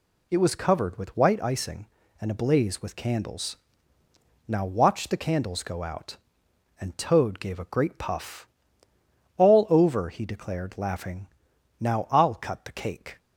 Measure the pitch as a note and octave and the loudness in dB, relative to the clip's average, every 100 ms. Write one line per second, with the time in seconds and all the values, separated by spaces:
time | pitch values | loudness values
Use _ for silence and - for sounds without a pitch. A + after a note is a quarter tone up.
0 | _ _ _ F3 F3+ - - F#3 F#2+ - | _ _ _ 2 2 2 0 2 0 -6
1 | G2 - D3 G#3+ A#2+ C3 - E2+ G2+ _ | -10 2 2 2 -2 -4 -6 -12 -16 _
2 | _ _ G#2+ G2+ A#2+ D3+ G#2+ - G#2+ - | _ _ -6 -2 2 2 2 -4 -10 -8
3 | A#2 A#2 G2 - - - _ _ _ _ | -4 -4 -4 -8 -10 -12 _ _ _ _
4 | _ _ _ _ - G#2+ F#2+ F#2+ D#3 - | _ _ _ _ -6 -4 -2 4 4 4
5 | - F#3 - D#3+ A2 F2 - F2 E2+ D#2+ | -6 -4 -2 -2 -2 -8 -8 -6 -6 -8
6 | - - _ _ _ _ _ _ F#2+ - | -14 -20 _ _ _ _ _ _ -12 -10
7 | - E3 A#2+ G2 G2 F2+ F2 B2 C#3+ _ | 2 4 4 -4 -10 -8 -6 -2 -2 _
8 | - D#2+ - - - _ _ _ _ _ | -8 -6 -8 -18 -20 _ _ _ _ _
9 | _ _ _ - F#3+ G#3+ G#3+ D#3+ F3 A#2+ | _ _ _ 4 8 8 8 6 6 2
10 | F2 - G#2+ G#2+ - F2+ F#2 - G2 F2+ | -4 -8 -8 -8 -6 -6 -6 -6 -4 -4
11 | F#2+ F2+ F#2+ _ _ _ _ _ A#2 A2+ | -8 -10 -14 _ _ _ _ _ -2 -2
12 | - C#3 D#3+ G#2+ - F#2+ - - A2 E2+ | 2 4 4 0 -10 -10 -12 -8 -8 -8
13 | - - _ | -16 -20 _